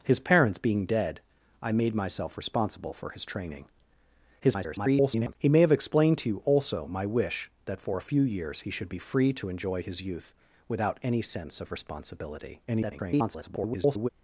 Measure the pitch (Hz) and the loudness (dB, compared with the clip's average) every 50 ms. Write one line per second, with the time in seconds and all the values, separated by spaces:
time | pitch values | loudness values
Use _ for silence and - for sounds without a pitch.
0 | _ - 127 - - - 180 175 139 107 92 - - 117 104 104 95 87 113 110 | _ 4 2 2 4 4 6 6 6 4 2 0 0 0 0 0 0 0 0 0
1 | 98 82 78 - _ _ _ _ _ _ _ _ - 113 110 113 117 117 110 107 | 0 -2 -4 -8 _ _ _ _ _ _ _ _ -4 0 2 2 2 2 0 -2
2 | 98 92 - - 87 80 - - - - - 123 110 98 - - - 76 - - | -2 -2 -2 -2 -4 -6 -6 -8 -10 -2 0 0 0 0 -2 -6 -8 -10 -10 -8
3 | - - - - - - - 101 90 82 73 69 - - _ _ _ _ _ _ | -12 -12 -8 -8 -8 -6 -6 -6 -6 -6 -10 -12 -14 -20 _ _ _ _ _ _
4 | _ _ _ _ _ _ _ _ - 139 - 98 90 80 - - 104 135 135 139 | _ _ _ _ _ _ _ _ 2 4 4 4 -2 -2 -2 0 0 2 4 4
5 | 139 131 - 113 113 - - _ - 143 147 160 170 160 151 - - - - 151 | 4 4 2 0 0 -2 -4 _ 2 6 8 8 8 6 6 2 2 2 4 4
6 | 156 160 160 156 - 123 101 95 - 139 143 143 135 - 113 85 73 73 90 95 | 4 4 4 2 0 -2 -4 -2 2 2 2 2 2 0 -4 -4 -4 -6 -4 -4
7 | 98 101 110 123 101 - - - - - _ _ _ - 98 - - 117 98 92 | -4 0 0 0 0 0 -4 -6 -8 -12 _ _ _ -10 -10 -8 -6 -4 -4 -4
8 | - - 143 143 139 127 104 92 82 76 71 - - 104 90 - 104 90 95 87 | -4 0 2 2 2 2 0 -4 -6 -6 -6 -6 -6 -6 -6 -6 -6 -8 -8 -10
9 | - - - 135 131 135 131 - - 92 90 90 - 95 92 92 87 - 90 82 | -8 -2 2 2 2 2 2 -2 -4 -6 -6 -4 -4 -2 -2 -2 -4 -6 -8 -6
10 | 92 95 90 80 - - _ _ _ _ _ _ _ _ 117 113 107 98 - - | -6 -6 -6 -8 -10 -16 _ _ _ _ _ _ _ _ -2 0 0 -2 -2 -2
11 | - 127 120 117 107 - - 92 80 73 - - - - 87 - - - 78 76 | -2 0 0 0 0 0 -2 -4 -4 -6 -6 -6 -6 -6 -8 -8 -8 -8 -10 -8
12 | 71 - - - - 73 76 73 - 67 - - _ - 117 110 107 104 - - | -8 -8 -8 -8 -10 -10 -10 -10 -12 -14 -14 -14 _ -2 0 0 0 -2 -4 -6
13 | 101 92 110 147 117 110 - - - - - - 98 110 120 - - 143 131 104 | -4 0 2 2 2 0 -2 -8 -10 -8 -6 -4 -4 -2 -2 2 2 2 2 2
14 | 113 120 _ _ | -4 -4 _ _